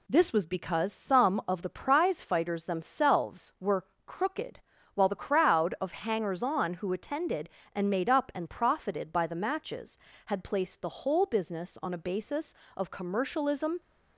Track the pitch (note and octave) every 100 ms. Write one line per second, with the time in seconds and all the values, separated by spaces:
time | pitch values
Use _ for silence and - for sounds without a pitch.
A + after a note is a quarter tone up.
0 | - B3+ F4+ A3 E3 F#3 - E3 F#3+ -
1 | - C4 G3+ G3+ - F3+ F3 - - C#4
2 | F#4 F4+ - E3+ E3+ E3+ - E3 - -
3 | D4 F3+ A2 F#3 - _ F#3+ F#3+ _ _
4 | - - F#4+ - - - _ _ _ -
5 | F#3+ G3 - D4 D4 E3 E3+ - F#3 -
6 | A3 A3 G#3+ F3+ B3 D4+ E3+ F3 G3 F3+
7 | - D4 E4+ D#3+ E3+ - - G3+ G3+ G3
8 | F3+ C4 - - E3+ - A#3 D#4 - F3
9 | D#3 E3+ E3 E3+ G#3+ D#4 - D3+ - -
10 | - - - G3 - G3+ F#3 - E3 -
11 | C4+ D#4+ G4 A3 E3 E3 F3 - F#3 F3+
12 | F3+ G3 - D4 D#4 - - - F#3+ -
13 | F3+ G3+ C4+ D#4+ C#4+ C#4+ D#4 F4 _ _
14 | _